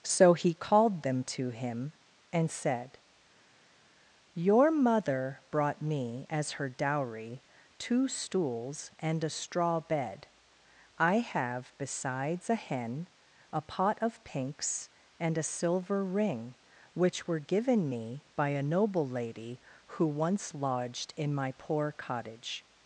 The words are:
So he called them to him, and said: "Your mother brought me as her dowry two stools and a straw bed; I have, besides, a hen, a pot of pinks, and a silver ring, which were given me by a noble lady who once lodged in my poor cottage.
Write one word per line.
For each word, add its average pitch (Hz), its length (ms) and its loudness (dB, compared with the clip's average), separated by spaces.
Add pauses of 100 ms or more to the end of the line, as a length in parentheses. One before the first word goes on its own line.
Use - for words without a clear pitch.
So 175 300 8
he 170 200 4
called 208 500 4
them 131 220 0
to 127 260 -6
him, 120 420 -6 (400)
and 160 160 2
said: 127 480 -4 (1400)
"Your 214 380 6
mother 214 720 2 (100)
brought 147 300 0
me 139 480 -4
as 151 300 -4
her 139 80 -4
dowry 127 760 -4 (380)
two 254 300 0
stools 135 920 -4
and 160 240 0
a 160 60 -2
straw 170 500 0
bed; 135 480 -4 (680)
I 175 220 4
have, 127 580 -2
besides, 139 720 -4
a 226 60 4
hen, 131 520 -6 (460)
a 156 80 -2
pot 196 400 0
of 226 240 -2
pinks, - 640 -6 (280)
and 165 200 0
a 151 100 -2
silver 185 560 0
ring, 180 520 -2 (380)
which 175 320 2
were 165 140 -2
given 208 500 2
me 120 480 -6
by 143 140 2
a 143 140 0
noble 175 440 2
lady 120 540 -6 (240)
who - 220 0
once 160 480 0
lodged 127 640 -4
in 147 180 -2
my 135 240 -2
poor 151 320 -2
cottage. 113 720 -8 (220)